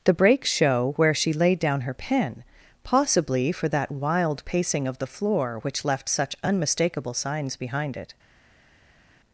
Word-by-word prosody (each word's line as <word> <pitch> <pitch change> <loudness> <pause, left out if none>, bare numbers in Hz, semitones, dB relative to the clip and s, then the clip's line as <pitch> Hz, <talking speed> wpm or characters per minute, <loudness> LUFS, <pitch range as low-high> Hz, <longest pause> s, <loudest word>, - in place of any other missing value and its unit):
The 185 - +5
breaks 215 - +5
show 135 -3 +2
where 155 0 +5
she 160 +2 +1
laid 175 +3 +3
down 140 -4 0
her 130 +1 -5
pen, 265 - -2 0.4
possibly 175 - +2
for 160 -3 -3
that 150 -3 -1
wild 150 +1 -1
pacing 175 -6 -1
of 130 -1 -6
the 135 - -4
floor 130 - -2
which 140 0 -4
left 135 -2 -2
such 140 -2 -1
unmistakable 165 -7 0
signs 140 +1 -3
behind 135 +1 -5
it. - - -12
150 Hz, 155 wpm, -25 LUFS, 135-175 Hz, 0.4 s, The